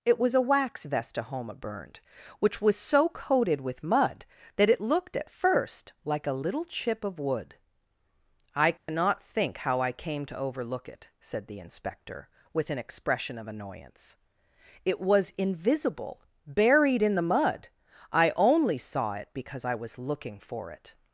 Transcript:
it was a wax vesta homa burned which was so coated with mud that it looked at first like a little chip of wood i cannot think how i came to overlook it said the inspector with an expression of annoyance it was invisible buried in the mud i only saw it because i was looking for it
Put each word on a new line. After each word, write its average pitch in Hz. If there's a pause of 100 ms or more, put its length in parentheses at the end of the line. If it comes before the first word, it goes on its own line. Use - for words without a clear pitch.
it 240
was 240
a 254
wax 269
vesta 127
homa 120
burned 101 (400)
which 208
was 208
so 294
coated 214
with 131
mud 196 (300)
that 202
it -
looked 277
at -
first - (120)
like 151
a 135
little 254
chip -
of 190
wood 135 (1000)
i 151
cannot 170
think -
how 127
i 127
came 143
to 123
overlook 127
it - (100)
said 107
the 101
inspector - (220)
with 160
an 135
expression -
of 110
annoyance 98 (680)
it 185
was 190
invisible 190 (240)
buried 240
in 208
the 170
mud 220 (420)
i 165
only 226
saw 117
it 101
because 127
i 123
was 113
looking 127
for 95
it - (200)